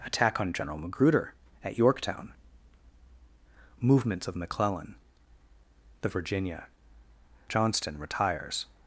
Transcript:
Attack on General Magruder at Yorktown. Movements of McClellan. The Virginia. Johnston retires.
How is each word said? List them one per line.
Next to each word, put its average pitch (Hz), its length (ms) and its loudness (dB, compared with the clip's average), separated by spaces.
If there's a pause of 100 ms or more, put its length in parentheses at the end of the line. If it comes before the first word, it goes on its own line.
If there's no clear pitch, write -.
Attack - 360 0
on 92 100 -2
General - 280 -6
Magruder 131 560 2 (280)
at 101 140 -6
Yorktown. - 560 2 (1500)
Movements 117 480 4
of 90 80 -6
McClellan. 87 600 -2 (1040)
The 110 80 -2
Virginia. 92 560 -4 (800)
Johnston 110 500 0
retires. 76 680 -4 (220)